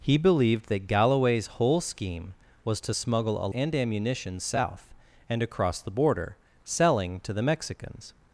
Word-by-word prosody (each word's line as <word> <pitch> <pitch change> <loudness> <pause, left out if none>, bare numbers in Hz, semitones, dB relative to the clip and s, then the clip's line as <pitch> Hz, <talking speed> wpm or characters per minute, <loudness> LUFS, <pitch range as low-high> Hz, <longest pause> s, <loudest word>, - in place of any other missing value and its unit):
He 140 +1 +5
believed 125 -10 +4
that 95 -3 -2
Galloway's 115 +1 +4
whole 125 - +2
scheme 95 - -7 0.3
was 110 -2 -2
to 110 - -4
smuggle 110 -2 -1
a 100 - -2
and 145 +5 -2
ammunition 115 -6 -2
south - - -3 0.4
and 115 0 -2
across 90 -6 -2
the - - -10
border, - - 0 0.3
selling 100 - +2
to 105 - -7
the 105 +1 -3
Mexicans. 155 +4 -4
115 Hz, 150 wpm, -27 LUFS, 100-130 Hz, 0.4 s, He